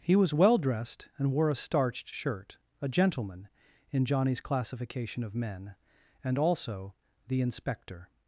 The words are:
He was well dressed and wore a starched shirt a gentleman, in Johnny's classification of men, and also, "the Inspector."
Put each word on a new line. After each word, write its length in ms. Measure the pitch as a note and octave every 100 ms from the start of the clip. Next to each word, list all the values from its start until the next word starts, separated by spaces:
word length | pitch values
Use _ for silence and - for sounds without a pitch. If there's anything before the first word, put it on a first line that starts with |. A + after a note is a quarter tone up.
He 120 | -
was 180 | G3 F3+
well 240 | D3+ G3 A#3
dressed 520 | C3+ A2 A#2 - - -
and 120 | C#3
wore 200 | C3+ D#3
a 40 |
starched 580 | C#3+ - D3+ B2+ - -
shirt 460 | - D3 G2 - - _ _
a 60 | C#3
gentleman, 640 | D3+ F#3 C3+ G2+ F2+ G2+ _ _ _ _
in 140 | C#3
Johnny's 340 | B2+ C#3 C3 B2+
classification 840 | - C3+ A#2+ A#2 A#2+ B2+ A#2 -
of 100 | A2+
men, 400 | A2 A2+ F#2+ G2 F#2+ _ _ _ _
and 160 | C3 B2+
also, 560 | D#3+ F3 - G2 F#2+ - _ _ -
"the 140 | B2+
Inspector." 680 | B2 - - A#2 - F2 F2 _